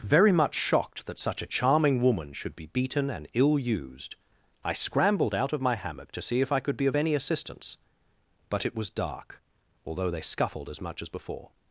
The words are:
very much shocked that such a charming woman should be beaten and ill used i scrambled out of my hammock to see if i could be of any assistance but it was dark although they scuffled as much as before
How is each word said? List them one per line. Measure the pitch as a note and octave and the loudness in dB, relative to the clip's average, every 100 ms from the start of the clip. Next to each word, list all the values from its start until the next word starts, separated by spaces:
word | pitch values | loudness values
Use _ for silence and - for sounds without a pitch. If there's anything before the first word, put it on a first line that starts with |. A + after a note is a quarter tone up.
very | G2+ D3 G#3 | 6 6 8
much | F3 D3 | 6 2
shocked | - - D3 - - | 0 2 2 0 -10
that | - - | -12 -4
such | A2+ - | -4 -4
a | - | -6
charming | - B2+ D3+ D3+ B2+ | 0 2 4 4 4
woman | B2+ G2+ D2 | 4 2 -4
should | - - | -8 -8
be | D#2 | -8
beaten | D#2+ B2+ B2+ D3 C#3 | -4 -2 -2 -2 -2
and | F#2 - | -6 -4
ill | A#2+ C#3+ D3 | 2 4 4
used | A#2+ G2 C2+ C2 - - _ _ _ _ | 2 -2 -2 -12 -16 -18 _ _ _ _
i | - | -4
scrambled | F#2+ - C#3 F#3 G3+ B2 | -2 0 2 2 4 0
out | G2 C3 | 0 -2
of | C#3 | 0
my | B2+ | -2
hammock | A2+ F2 C#2 C#2+ | -2 -6 -10 -10
to | - | -8
see | - B2 | -2 0
if | C3 | 2
i | C#3 | 0
could | - | -2
be | B2 C3+ | 0 0
of | D3 | 2
any | D#3+ | 0
assistance | D3 - D#3+ - - - - _ _ _ _ _ _ _ | 0 0 -4 -4 -8 -8 -8 _ _ _ _ _ _ _
but | G2+ | -2
it | A#2 A2+ | -2 -4
was | G#2+ | -6
dark | - E2 C#2 - - _ _ _ _ - | -4 -4 -6 -12 -20 _ _ _ _ -8
although | D#2+ F#2 | -2 -2
they | E2 | -2
scuffled | - - B2 D#2 C#2+ | -4 0 -2 -2 -10
as | D2+ | -8
much | F2 D#2+ | -8 -8
as | E2 | -10
before | - - C#2 - _ _ | -10 -8 -10 -10 _ _